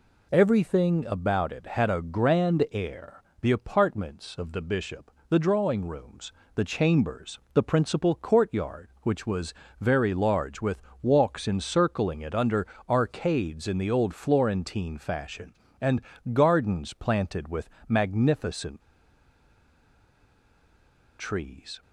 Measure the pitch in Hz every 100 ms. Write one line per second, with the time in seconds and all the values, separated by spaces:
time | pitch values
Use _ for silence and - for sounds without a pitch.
0 | _ _ _ 156 196 226 175 185 175 170
1 | 123 95 92 98 80 - - - 117 90
2 | 85 92 123 170 180 170 - 107 85 85
3 | - - _ _ 117 123 - - 196 107
4 | 82 73 - - 85 90 82 98 - -
5 | - _ _ 165 165 208 196 110 87 73
6 | 62 - - _ _ - 104 - 156 165
7 | 82 - - - _ - - 160 - -
8 | 175 160 - 226 214 110 71 - 95 _
9 | 117 104 - 92 82 - - - 107 135
10 | 110 92 107 98 69 - 104 92 - -
11 | 117 147 117 - - 98 - 170 175 -
12 | 98 76 76 107 120 107 - - - 123
13 | 117 - 175 156 87 78 101 95 98 123
14 | 110 - - 143 120 95 85 107 85 78
15 | - 80 73 - 62 _ _ _ 131 127
16 | - - 127 120 156 170 104 87 73 -
17 | - 107 95 90 73 82 - - - 110
18 | 101 101 131 151 90 - 80 69 _ _
19 | _ _ _ _ _ _ _ _ _ _
20 | _ _ _ _ _ _ _ _ _ _
21 | _ _ - 98 69 65 - - _